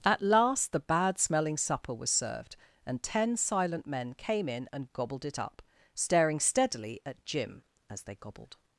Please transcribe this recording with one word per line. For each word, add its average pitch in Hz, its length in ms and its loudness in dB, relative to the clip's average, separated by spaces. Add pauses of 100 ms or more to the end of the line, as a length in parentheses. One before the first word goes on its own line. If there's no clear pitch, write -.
At - 180 4
last 226 500 4
the 160 80 0
bad 180 400 2
smelling 156 380 2
supper - 360 -2
was 113 160 -6
served, 117 460 -2 (300)
and - 180 -4
ten 226 340 0
silent 180 480 0
men 127 300 -6
came 208 340 -2
in 123 240 -6
and 139 200 -8
gobbled 131 320 -6
it 143 140 -6
up, - 240 -8 (320)
staring 160 460 4
steadily 117 680 0
at 135 200 -12
"Jim" 123 380 -4 (260)
as 104 140 -12
they 101 120 -12
gobbled. 113 400 -16 (220)